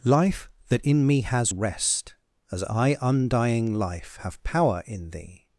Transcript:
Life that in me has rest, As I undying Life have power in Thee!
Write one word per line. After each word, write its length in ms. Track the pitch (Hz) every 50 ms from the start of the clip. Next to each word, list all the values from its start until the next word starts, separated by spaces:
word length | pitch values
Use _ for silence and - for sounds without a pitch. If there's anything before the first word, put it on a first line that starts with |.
| -
Life 460 | 120 139 151 180 196 - - - - - _ - -
that 120 | 123 120
in 240 | - 143 143 147 139
me 180 | 139 143 139
has 300 | 110 - 127 123 120 -
rest, 640 | 98 90 107 101 85 - - - - - - - - _ _ _ _ _ _ _
As 120 | 95 92 90
I 320 | - 107 113 123 139 143 -
undying 720 | 127 127 135 135 127 123 127 120 117 120 117 117 113 113 107
Life 440 | 107 101 90 87 82 - - - - -
have 200 | 92 - - _
power 400 | - - 165 170 135 95 87 -
in 260 | - 110 92 85 82
Thee! 360 | 78 80 82 85 90 - _ _ _